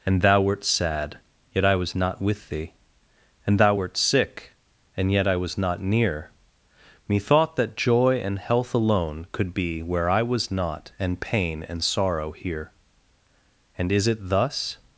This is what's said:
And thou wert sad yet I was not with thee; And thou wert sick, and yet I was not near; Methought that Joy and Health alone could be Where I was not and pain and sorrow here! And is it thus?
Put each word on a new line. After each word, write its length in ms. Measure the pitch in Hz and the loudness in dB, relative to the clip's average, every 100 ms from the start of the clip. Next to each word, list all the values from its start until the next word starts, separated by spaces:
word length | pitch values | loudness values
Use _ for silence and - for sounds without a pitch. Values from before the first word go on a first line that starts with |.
And 200 | - 95 | 2 4
thou 180 | 98 101 | 6 6
wert 220 | 98 101 | 4 0
sad 560 | - - 85 76 78 - _ _ _ | -2 -2 0 -2 -6 -10 _ _ _
yet 100 | 95 | 0
I 120 | 95 | 2
was 180 | 95 90 | 2 0
not 260 | 95 92 - | -2 -2 0
with 300 | 98 104 - | -2 -2 -6
thee; 240 | 78 80 _ _ _ _ _ _ _ | -8 -8 _ _ _ _ _ _ _
And 140 | - 101 | 0 4
thou 160 | 104 | 4
wert 240 | 101 90 - | 4 -2 -4
sick, 560 | - 139 101 - - _ _ _ _ | 2 2 0 -6 -20 _ _ _ _
and 160 | - 95 | -2 2
yet 160 | 98 95 | 2 2
I 80 | |
was 220 | 92 90 - | 0 -2 -2
not 240 | 92 90 | -2 -2
near; 500 | 95 113 110 76 - _ _ _ _ _ - - - | 0 2 0 -2 -10 _ _ _ _ _ -20 -20 -2
Methought 480 | 101 - 151 160 - | -2 4 4 4 -2
that 180 | 110 104 | -4 -2
Joy 440 | 123 120 127 127 | 2 4 2 0
and 180 | 98 98 | -2 -6
Health 340 | - 120 123 | 0 0 0
alone 540 | 120 110 104 80 76 82 | 0 2 2 0 -6 -10
could 200 | - 95 | -4 -4
be 300 | 90 87 82 | -2 -4 -4
Where 260 | 82 87 87 | -2 0 2
I 140 | 98 | 0
was 280 | 120 120 - | 0 -2 -2
not 420 | 95 87 78 - - | -2 -4 -6 -12 -6
and 180 | 92 90 | -4 -4
pain 420 | - 113 87 80 | -2 -2 -2 -6
and 200 | 82 82 | -8 -6
sorrow 480 | - - 95 82 78 | -4 -2 0 -2 -4
here! 400 | - 92 78 78 _ _ _ _ _ _ _ _ _ _ - | -8 -6 -6 -8 _ _ _ _ _ _ _ _ _ _ -4
And 140 | 90 | 0
is 160 | 101 107 | 2 2
it 220 | 110 95 | -2 0
thus? 480 | 95 131 - - - _ | 0 0 -4 -8 -12 _